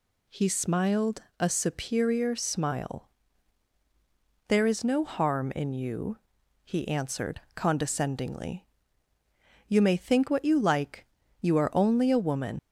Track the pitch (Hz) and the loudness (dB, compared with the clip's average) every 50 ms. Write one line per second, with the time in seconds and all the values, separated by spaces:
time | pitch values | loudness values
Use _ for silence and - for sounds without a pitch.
0 | _ _ _ _ _ _ - - 202 190 - - - - 170 180 185 196 202 214 | _ _ _ _ _ _ -2 0 0 0 0 -2 -2 -2 0 0 2 2 2 2
1 | 220 220 214 - - _ _ _ 170 175 - - - 165 - - - - 226 226 | 0 -2 -4 -6 -12 _ _ _ -2 0 0 0 -2 -2 -4 -4 -8 -2 0 0
2 | 233 233 233 233 240 240 240 - - - - 180 156 147 139 127 - - - - | 2 2 0 0 -2 -2 -4 -4 -6 -4 -2 -2 -2 -2 -2 -4 -6 -8 -10 -12
3 | _ _ _ _ _ _ _ _ _ _ _ _ _ _ _ _ _ _ _ _ | _ _ _ _ _ _ _ _ _ _ _ _ _ _ _ _ _ _ _ _
4 | _ _ _ _ _ _ _ _ _ - 208 208 220 226 220 - - 240 262 294 | _ _ _ _ _ _ _ _ _ 0 2 4 4 2 2 0 0 0 0 0
5 | 311 - - - 160 151 139 135 131 135 - - 147 139 131 131 131 123 113 113 | -2 -2 -2 0 0 0 0 0 -2 -4 -4 -4 -6 -4 -4 -4 -6 -6 -6 -4
6 | - 190 220 _ _ _ _ _ _ _ _ _ _ - - 165 - - 151 147 | -6 -6 -8 _ _ _ _ _ _ _ _ _ _ -6 -6 -4 -4 -2 -4 -4
7 | 135 135 - - 110 78 - - - _ _ - - 170 156 143 147 143 - - | -4 -6 -6 -6 -6 -6 -6 -10 -16 _ _ -2 -2 0 0 0 -2 -4 -2 -2
8 | 147 139 135 127 131 - 139 - - - - 185 _ _ _ _ _ _ _ _ | -2 -2 -2 -6 -6 -8 -8 -8 -8 -8 -8 -10 _ _ _ _ _ _ _ _
9 | _ _ _ _ _ _ _ _ _ _ _ _ _ _ 202 208 208 196 180 180 | _ _ _ _ _ _ _ _ _ _ _ _ _ _ 4 4 4 4 4 0
10 | - - 254 254 269 - 285 277 - 294 311 294 220 175 147 147 143 - - - | 2 2 2 2 4 2 0 0 2 2 2 4 4 2 2 2 -2 -6 -10 -20
11 | _ _ _ _ _ _ _ _ - 175 160 151 151 - - - 196 220 233 240 | _ _ _ _ _ _ _ _ 0 2 4 4 2 2 2 2 4 4 4 4
12 | 254 254 262 247 185 160 143 139 135 110 113 - _ _ | 4 4 2 2 2 0 -2 -2 -4 -4 -6 -8 _ _